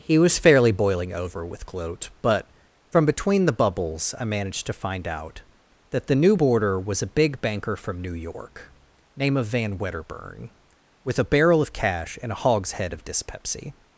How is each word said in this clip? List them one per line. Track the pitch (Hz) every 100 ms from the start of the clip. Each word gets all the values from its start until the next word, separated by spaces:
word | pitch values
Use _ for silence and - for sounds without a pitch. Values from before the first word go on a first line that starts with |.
He | - 156
was | 170 -
fairly | 175 139 120
boiling | 98 101 90 90
over | 87 90 85
with | 85 - -
gloat, | 92 82 - - -
but | 123 101 - _ _ _ _
from | 170
between | 151 - 196 196
the | 175
bubbles | 117 110 90 82 80 - -
I |
managed | 117 104 98 -
to | -
find | - 98 92 85
out | 78 80 - - _ _ _ _
that | 127 -
the |
new | 135 175
boarder | 208 143 117 104 95
was | 95 98
a | 104
big | - 156 135
banker | 113 104 113
from | 98 - 90
New | 90
York, | 85 82 - - - - - _ _ _ -
name | 139 139
of | 110
Van | 123 110 92
Wedderburn, | 95 82 76 - - 50 - _ _ _ _ _
with | 135 127
a |
barrel | 120 143 165 165
of | 147
cash | - 101 87 82 -
and | 117
a | 101
hogshead | 135 107 95 - 92
of | 82
dyspepsy. | - - - - - - 143 - _